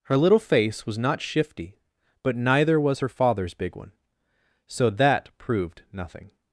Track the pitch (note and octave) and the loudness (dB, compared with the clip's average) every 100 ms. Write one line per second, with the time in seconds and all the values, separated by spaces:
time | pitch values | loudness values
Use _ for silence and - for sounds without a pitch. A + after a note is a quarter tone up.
0 | - C3+ E3+ G#3+ - C3+ G#2+ - - G#2+ | 0 2 4 2 4 2 2 -4 -10 -4
1 | B2 D#3 - D#3 D3+ - F2+ _ _ _ | -4 -4 -4 -4 -4 -8 -16 _ _ _
2 | _ _ C3 A#2+ B2 C3+ D3+ D#3 D3 C3+ | _ _ -4 -2 0 2 2 2 0 -2
3 | C3 - B2+ G#2 F2+ - F2+ - G#2 _ | -6 0 0 2 -4 -6 -10 -10 -20 _
4 | _ _ _ _ _ _ _ - A#2+ G2+ | _ _ _ _ _ _ _ 0 0 2
5 | C#3+ B2+ - _ - A2 E2+ - _ G2 | 2 2 -4 _ -4 -4 -4 -10 _ -14
6 | F2 - G2 _ _ | -12 -14 -20 _ _